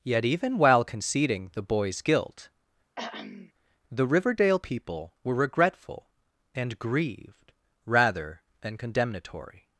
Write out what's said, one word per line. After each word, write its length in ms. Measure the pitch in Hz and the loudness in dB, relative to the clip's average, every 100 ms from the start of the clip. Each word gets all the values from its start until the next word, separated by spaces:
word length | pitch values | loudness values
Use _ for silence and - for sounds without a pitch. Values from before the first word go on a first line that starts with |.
Yet, 220 | 127 113 | 0 0
even 320 | 120 170 254 254 | 0 0 -2 4
while 260 | 143 123 | 6 6
conceding 680 | 117 107 - 139 143 98 92 | 4 -6 -4 -2 0 -2 -6
the 80 | - | -12
boy's 400 | 101 107 101 90 | -2 -2 -2 -2
guilt, 500 | - 151 - - - _ _ _ _ - - - 214 196 190 _ _ _ _ | 0 0 0 -14 -20 _ _ _ _ -14 -12 -12 -14 -18 -20 _ _ _ _
the 160 | 120 131 | -4 2
Riverdale 540 | 165 247 226 196 185 | 2 2 2 2 2
people 560 | - 120 - 82 82 _ | -2 -8 -6 -10 -10 _
were 100 | 127 | -4
regretful 760 | 123 139 - 175 - - - _ _ _ _ _ | 0 0 2 2 2 -16 -16 _ _ _ _ _
and 240 | - 123 110 | -6 -6 -4
grieved 760 | 113 135 160 95 - _ _ _ _ _ - | -2 -2 -2 -6 -18 _ _ _ _ _ 2
rather 560 | 117 120 90 76 80 _ _ | 6 6 2 -8 -12 _ _
than 180 | 107 110 | -10 -8
condemnatory. 920 | 120 113 120 95 - 82 67 - _ | -2 0 0 -4 -10 -14 -14 -20 _